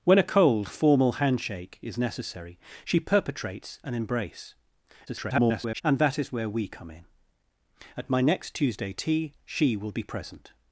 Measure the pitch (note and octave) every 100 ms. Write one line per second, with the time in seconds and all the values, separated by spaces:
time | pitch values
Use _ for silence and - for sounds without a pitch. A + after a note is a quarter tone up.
0 | - F#3+ F#3 G3+ E3 A2 G2+ - D3+ C#3
1 | B2+ - C#3 B2 - F#2+ F2+ - A#2 G#2
2 | B2 - A2+ F#2 E2+ F2 - - - E3+
3 | - G3+ - C3+ G#2 F2+ - - C#3+ A#2+
4 | A2 A#2+ F2+ - - _ _ _ _ -
5 | - A2+ A2 B2+ A#2+ A2 A2+ A2 D#3+ C3+
6 | D3 C#3 C#3 B2 A2 A2 G2 - E2 D#2+
7 | E2+ _ _ _ _ _ _ _ - -
8 | - C3 C3 F3 - - C3+ G#2 G2 F#2+
9 | - D#3+ D#3 _ - - C#3+ G#2+ G#2 A2
10 | - G2+ - - - _ _